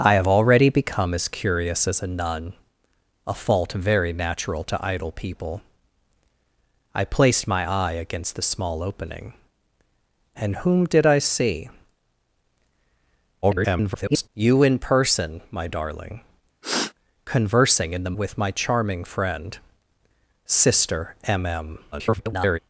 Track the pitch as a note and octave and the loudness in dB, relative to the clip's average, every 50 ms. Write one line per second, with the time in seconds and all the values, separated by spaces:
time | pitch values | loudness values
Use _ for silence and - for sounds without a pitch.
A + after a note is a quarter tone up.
0 | A#2 G#2 G#2 F#2+ F#2 F#2+ F#2+ G#2 A2 A#2+ B2 B2 C#3 C#3 - C#3+ C3 - - - | 6 6 6 6 4 4 4 4 6 6 6 8 6 6 4 2 -2 0 -2 -2
1 | F#2+ F2 F2 F2 - - - - - G2+ F2+ E2+ E2+ E2+ E2+ - - F#2+ F2 - | -2 0 -2 -4 -4 -6 -8 -4 -2 -2 0 0 -2 -2 -2 -2 -2 -2 -2 -4
2 | - F#2 F2+ F2 E2+ E2 E2 D#2+ E2 E2+ - _ _ _ _ _ _ _ _ _ | -4 -6 -4 -4 -4 -4 -4 -6 -8 -12 -14 _ _ _ _ _ _ _ _ _
3 | _ _ _ _ _ - - - - - A#2 F#2 F2 - - G2+ F2 G#2 G#2+ G2+ | _ _ _ _ _ -8 -8 -6 0 2 2 2 2 -2 -4 -4 0 0 2 2
4 | F2 E2+ E2+ F2 E2+ E2 F2 - - - E2+ D#2 D#2 - - - - F#2+ F#2 F2+ | 0 -2 -2 -4 -4 -4 -4 -6 -6 -6 -6 -6 -4 -4 -6 -4 -4 -6 -6 -6
5 | - D#2+ - - - F#2+ F2 _ F2 E2 D#2+ F2 - _ _ _ _ _ _ _ | -6 -8 -8 -8 -8 -8 -8 _ -8 -8 -8 -10 -12 _ _ _ _ _ _ _
6 | _ _ _ _ _ _ _ _ _ _ _ _ _ _ _ _ _ _ _ F#2+ | _ _ _ _ _ _ _ _ _ _ _ _ _ _ _ _ _ _ _ -4
7 | G2+ - - - C#3 B2+ A#2 - - A2+ G2 F#2 F2 E2 F#2+ G2 F#2 E2+ E2 E2 | -4 -2 4 4 4 4 4 2 0 -2 -2 -2 0 -2 -2 0 0 -2 -2 -6
8 | E2 _ - F2 F2 - - - - - - - F#2+ E2+ E2 D#2+ F2 G2 - - | -6 _ -8 -8 -8 -8 -6 -6 -6 -4 -4 -4 -4 -4 -4 -4 -4 -6 -6 -8
9 | - E2 D#2+ E2 F#2+ - - _ _ _ _ _ _ _ _ _ _ _ _ _ | -10 -10 -10 -12 -14 -16 -18 _ _ _ _ _ _ _ _ _ _ _ _ _
10 | _ _ _ _ _ _ _ - A2 G#2 F#2+ - - F3+ F3+ F3+ F3+ E3 - D#3+ | _ _ _ _ _ _ _ -6 -4 -4 -4 -2 0 2 2 4 2 4 4 4
11 | D#3 D#3 D3 C#3+ - - - - C3 A2+ E2+ D2 - - - - - _ _ _ | 6 6 4 4 2 -2 -2 0 0 -2 -2 -4 -10 -14 -20 -20 -20 _ _ _
12 | _ _ _ _ _ _ _ _ _ _ _ _ _ _ _ _ _ _ _ _ | _ _ _ _ _ _ _ _ _ _ _ _ _ _ _ _ _ _ _ _
13 | _ _ _ _ _ _ _ _ - G2 G2 - - G2+ F2+ G2 G#2+ G2 - - | _ _ _ _ _ _ _ _ 2 2 4 4 2 2 2 2 0 -2 -2 -4
14 | - G2+ D3 - - _ _ G#2+ G#2 A#2 B2+ C3+ C#3+ C3+ C3 A#2+ - - C3+ C3 | 0 0 0 0 0 _ _ 0 4 4 6 6 6 4 4 2 0 2 2 2
15 | C3 - - - F2 D#2+ D#2+ E2+ - _ - F#2 E2 E2+ - E2+ D#2 D#2 D2+ D#2 | 4 2 0 0 -2 -4 -8 -12 -14 _ -8 -8 -6 -4 -4 -4 -4 -4 -6 -8
16 | - - - - _ _ _ _ _ _ _ _ - - - - - - _ _ | -10 -12 -14 -16 _ _ _ _ _ _ _ _ -8 -4 -2 -2 -4 -4 _ _
17 | _ _ _ _ _ - - C3 A2 G2 A#2 A#2+ C3 - - - F2 E2 F2 F2+ | _ _ _ _ _ -2 0 0 2 4 4 4 4 4 2 0 -2 -4 -6 -6
18 | F2+ F2+ F2+ G2+ G2+ - - - G#2 G2 F#2+ - - - A#2+ A#2+ A2+ G2+ F#2+ F2 | -6 -6 -4 -4 -6 -6 -4 -4 -4 -4 -2 -4 -2 0 0 0 0 -2 -4 -6
19 | E2+ - - - G2 F#2 E2 D2+ D#2+ - - - - _ _ _ _ _ _ _ | -8 -8 -4 -4 -4 -2 -4 -6 -8 -12 -14 -14 -20 _ _ _ _ _ _ _
20 | _ _ _ _ _ _ _ _ _ - - - - C3+ A2 - - - F#2+ D#2+ | _ _ _ _ _ _ _ _ _ -2 0 4 4 4 4 4 0 0 -2 -6
21 | D#2+ - - _ - - G#2 F#2 F2+ F2 E2 E2 D#2 D#2 D#2 - - - - D2 | -6 -10 -14 _ -2 -2 -2 0 0 -4 -4 -4 -6 -10 -12 -16 -16 -14 -12 -4
22 | - - A2 G2 - A2+ G#2+ F#2+ F#2+ G2 E2+ D#2+ _ | -2 0 -2 0 -2 -6 -2 0 2 2 0 0 _